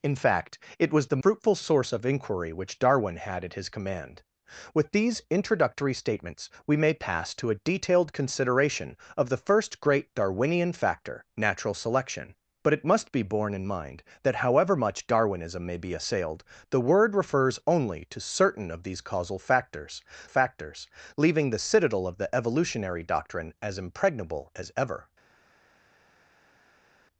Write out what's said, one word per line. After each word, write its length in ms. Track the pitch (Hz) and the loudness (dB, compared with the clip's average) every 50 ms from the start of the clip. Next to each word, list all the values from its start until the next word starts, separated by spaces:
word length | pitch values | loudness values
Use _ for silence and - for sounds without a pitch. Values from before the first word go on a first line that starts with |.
| - | 0
In 120 | 143 143 | -2 -2
fact, 420 | 131 - 123 98 85 - - - - - - - _ | 2 2 2 2 2 -2 -6 -18 -20 -20 -20 0 _
it 120 | 175 147 | 0 4
was 180 | 147 151 131 - | 4 2 2 2
the 140 | 151 135 - | -2 2 2
fruitful 320 | 196 220 208 - 226 196 | 2 2 4 2 0 0
source 360 | - - - 160 139 123 - | 0 2 2 2 2 2 0
of 140 | 123 110 110 | -4 -2 0
inquiry 480 | 127 139 135 - - 104 92 85 82 80 | 0 -2 -2 -2 -4 -4 -4 -4 -4 -6
which 240 | 90 95 - - | -8 -8 -8 -2
Darwin 380 | _ 131 123 139 131 107 95 85 | _ 4 6 6 4 2 0 -4
had 280 | 90 - 104 92 90 90 | -6 -8 -6 -6 -6 -6
at 120 | 85 - | -8 -8
his 120 | 101 95 | -10 -10
command. 540 | - - 104 98 98 95 87 69 62 - - _ _ _ _ _ _ - - - - _ | -8 -8 -6 -6 -6 -6 -6 -8 -12 -16 -20 _ _ _ _ _ _ -20 -20 -20 -2 _
With 160 | 156 147 - | 0 0 2
these 320 | - 208 220 240 220 - _ _ | 2 2 2 2 0 -4 _ _
introductory 640 | 160 190 196 - 220 170 147 117 - - 143 139 127 | 0 0 2 0 2 2 2 2 2 -2 -2 -2 -2
statements 560 | - - - 110 98 - 87 78 - - - - - _ | -2 -2 -4 -4 -2 -6 -12 -12 -12 -16 -18 -18 -10 _
we 100 | - 147 | 0 2
may 160 | 151 156 156 156 | 4 4 2 2
pass 400 | _ - 107 90 82 85 - - | _ -4 -4 -2 -2 -4 -6 -8
to 160 | - - 117 | -6 -2 -2
a 80 | 107 | -2
detailed 560 | 101 _ - 185 190 - - 180 180 175 147 - | -2 _ -4 -4 -2 0 2 4 4 2 2 -2
consideration 840 | - 143 127 - - 135 123 123 131 143 147 - - 85 65 - _ - - - | -4 -4 -4 -2 -2 0 2 4 4 2 2 0 -4 -8 -10 -12 _ -20 -10 -2
of 120 | - 135 120 | -2 0 0
the 120 | 131 117 | -2 -4
first 380 | _ - 202 220 208 - - _ | _ 2 2 2 2 -2 -12 _
great 340 | - 147 139 139 - _ _ | 2 2 2 2 0 _ _
Darwinian 580 | - 101 98 92 95 127 151 170 175 175 175 | -2 -2 0 0 0 0 0 2 0 0 -2
factor, 540 | 165 - - 98 82 - _ - 60 - - _ _ | -2 0 0 0 0 -2 _ -12 -12 -12 -14 _ _
natural 380 | - 107 104 95 - - 110 98 | -2 0 0 0 -2 -4 -6 -6
selection, 640 | - - 117 117 131 131 - - - - 95 - _ _ _ _ _ | -4 -4 0 0 0 -2 -2 -10 -12 -12 -14 -18 _ _ _ _ _
but 120 | _ 151 151 | _ 2 2
it 120 | 147 - | 2 4
must 260 | 156 202 226 - - | 2 2 2 2 -2
be 120 | - 113 107 | -2 -2 0
borne 320 | 95 107 104 107 104 101 | 0 0 -2 0 -2 -4
in 100 | 98 95 | -4 -4
mind 380 | 98 101 87 76 67 67 - _ - - _ | -4 -6 -6 -8 -10 -14 -16 _ -20 -20 _
that 240 | - 139 120 - - | 0 0 0 2 2
however 300 | 123 123 147 185 180 196 | 4 4 4 6 4 2
much 320 | 143 117 104 98 - - | 2 2 0 -2 -4 -2
Darwinism 580 | - 117 113 113 104 98 90 82 82 90 90 87 | 2 2 4 4 2 0 -4 -6 -8 -8 -8 -6
may 120 | 87 87 | -6 -6
be 180 | 85 82 92 87 | -6 -6 -6 -6
assailed, 480 | 78 - - 117 98 87 78 78 78 - _ - - - _ | -6 -4 -2 -2 -2 -2 -4 -6 -10 -14 _ -20 -20 -6 _
the 120 | - 131 | 0 2
word 340 | 117 127 175 202 220 233 202 | 4 4 6 6 4 4 2
refers 420 | 196 175 - - 139 131 131 123 - _ | 0 0 2 2 2 2 2 0 0 _
only 400 | 147 170 170 135 104 85 76 82 _ | 2 2 2 2 0 -4 -6 -10 _
to 80 | - 110 | -14 -12
certain 500 | - - - - 185 196 - - 101 85 | -10 -8 2 2 2 2 2 -2 -8 -6
of 140 | 82 85 90 | -8 -8 -8
these 180 | 98 92 - | -8 -8 -8
causal 380 | - - 107 92 87 90 98 95 | -8 -4 -4 -4 -4 -4 -6 -8
factors 640 | - - 127 127 - _ - 78 73 - - - _ _ - - - | 0 2 2 2 2 _ -14 -14 -12 -12 -16 -18 _ _ -20 -20 -20
factors, 640 | - - 135 127 123 _ - 76 76 - - - _ _ - - - - | -2 0 0 0 0 _ -12 -14 -12 -12 -16 -18 _ _ -20 -20 -12 -2
leaving 360 | - 147 170 160 160 147 135 | 2 2 4 4 4 0 0
the 100 | 110 101 | 0 -2
citadel 460 | - - - 220 170 135 107 95 92 | 0 4 4 4 4 4 0 0 -2
of 100 | 92 87 | -4 -4
the 160 | - 101 - - | -4 -4 -2 -2
evolutionary 680 | 127 113 117 117 151 170 - - 120 101 92 87 85 82 | -2 0 0 0 0 0 -2 -2 -4 -4 -4 -4 -6 -4
doctrine 500 | - 90 76 - - - 90 82 80 - _ | -2 -2 -2 -2 -4 -8 -8 -8 -8 -12 _
as 160 | - 104 92 | -8 -8 -6
impregnable 720 | 98 95 87 _ - - 196 156 113 92 80 82 73 65 - _ | -8 -10 -10 _ 0 0 0 0 -2 -6 -6 -6 -8 -8 -10 _
as 160 | - 92 - _ | -12 -12 -6 _
ever. 340 | 123 139 120 76 - - _ _ _ _ _ _ _ _ _ _ _ _ _ _ _ _ _ _ _ _ _ _ _ _ _ _ _ _ _ _ _ _ _ _ _ _ _ _ _ _ _ _ | -4 -2 -2 -4 -10 -10 _ _ _ _ _ _ _ _ _ _ _ _ _ _ _ _ _ _ _ _ _ _ _ _ _ _ _ _ _ _ _ _ _ _ _ _ _ _ _ _ _ _